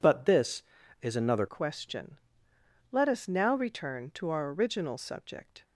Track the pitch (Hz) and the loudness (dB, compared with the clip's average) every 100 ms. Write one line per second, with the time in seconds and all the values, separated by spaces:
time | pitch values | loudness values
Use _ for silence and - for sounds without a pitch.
0 | 160 135 - 175 117 - _ - - - | 6 4 6 6 4 -6 _ -20 -20 -8
1 | 120 117 117 113 98 - 151 - - 110 | -4 0 2 2 0 -2 -6 -6 -10 -10
2 | - - _ _ _ _ _ _ _ 254 | -12 -20 _ _ _ _ _ _ _ 0
3 | 285 240 - 185 214 262 247 - 143 127 | 2 0 -2 0 2 2 -2 -4 -8 -6
4 | 127 - 170 156 143 151 226 - 156 120 | -10 -8 -4 -2 -4 0 0 0 -4 -6
5 | - - - - - - _ | -8 -12 -10 -16 -16 -20 _